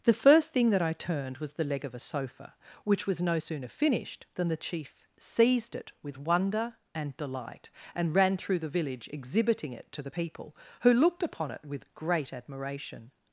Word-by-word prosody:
The 230 - +7
first 305 +7 +8
thing 240 -5 +4
that 195 -3 +4
I 165 -1 +1
turned 140 -6 -4
was 150 0 -7
the 160 - -1
leg 145 -1 -3
of 135 - -8
a 125 - -9
sofa, 135 +1 -6 0.3
which 205 -1 +2
was 190 -3 -1
no 170 -2 +2
sooner 155 -5 -4
finished 285 - -1
than 180 -1 0
the 160 -1 -2
chief 160 -5 -6
seized 235 0 +3
it - - -9
with 140 -2 -9
wonder 195 +9 +1 0.2
and 150 -4 -5
delight, 130 -5 -8 0.2
and 170 -1 -1
ran 190 0 +6
through 185 0 -1
the 160 -1 -5
village 140 -7 -3
exhibiting 150 - 0
it 120 - -14
to 145 - -7
the 140 - -8
people, 160 0 -7 0.3
who 245 - +9
looked 340 +9 +4
upon 160 - -3
it - - -11
with 140 -2 -9
great 160 -3 -1
admiration. 135 -1 -8
160 Hz, 195 wpm, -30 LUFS, 140-200 Hz, 0.3 s, who